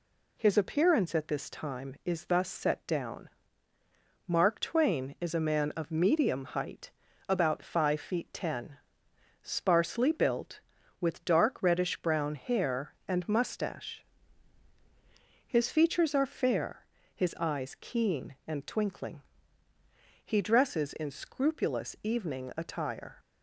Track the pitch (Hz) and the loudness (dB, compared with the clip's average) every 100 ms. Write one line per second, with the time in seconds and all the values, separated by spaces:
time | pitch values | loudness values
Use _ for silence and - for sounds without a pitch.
0 | _ _ _ _ 214 196 190 - 349 294 | _ _ _ _ 4 4 0 2 4 4
1 | 175 160 - 147 - - 151 131 139 139 | 2 -2 -2 -6 -6 -8 -6 -6 -8 -8
2 | - 165 - 180 185 - 180 139 - 151 | -4 -4 0 0 0 -2 -2 -2 -2 -2
3 | 123 - - _ _ _ _ _ _ _ | -2 -8 -14 _ _ _ _ _ _ _
4 | _ _ - 165 190 - - 320 294 147 | _ _ -2 4 4 2 -2 2 4 2
5 | 135 - 170 165 156 151 151 - 156 160 | -2 -6 -2 0 2 2 0 -4 -4 2
6 | 180 320 240 135 131 139 135 - - _ | 2 4 2 0 -4 -6 -6 -10 -20 _
7 | _ _ - 175 160 156 - 170 151 151 | _ _ -4 0 0 0 -2 0 2 0
8 | - 175 - - 170 127 117 139 _ _ | -2 -6 -6 -6 -4 -4 -6 -16 _ _
9 | _ _ _ _ - - - 170 165 - | _ _ _ _ -10 -4 2 4 2 0
10 | 262 302 143 123 - - _ _ _ _ | 0 2 0 0 -6 -18 _ _ _ _
11 | 170 - - 165 220 - 180 175 180 - | -2 -2 2 4 4 2 2 2 0 -2
12 | 170 156 147 147 - 240 143 127 147 _ | 0 0 0 -4 -2 0 0 -2 -4 _
13 | - 180 175 214 247 - 151 - - - | -4 -2 0 0 0 -4 -6 -6 -14 -14
14 | _ _ _ - - - - _ _ _ | _ _ _ -20 -20 -20 -20 _ _ _
15 | _ - _ _ _ 240 233 - 330 - | _ -20 _ _ _ 0 2 4 4 4
16 | 330 285 269 - 254 196 113 - _ _ | 2 2 0 0 2 2 0 -8 _ _
17 | _ _ 180 - 165 147 131 - - 233 | _ _ -2 0 -2 -2 -6 -10 -6 0
18 | 226 147 - - - 151 - - 208 - | 0 0 -4 -12 -6 -6 -4 -2 -2 -4
19 | 117 143 _ _ _ _ _ _ _ _ | -10 -10 _ _ _ _ _ _ _ _
20 | _ _ - 214 202 226 269 165 147 - | _ _ -2 -2 2 2 2 0 -4 -4
21 | 151 - - - 285 - 170 120 117 - | -6 -6 -16 -2 -2 0 -2 -2 -6 -8
22 | 214 233 185 131 127 - 165 - 147 117 | -4 -2 -2 -6 -6 -6 -6 -4 -4 -4
23 | - - _ _ | -10 -16 _ _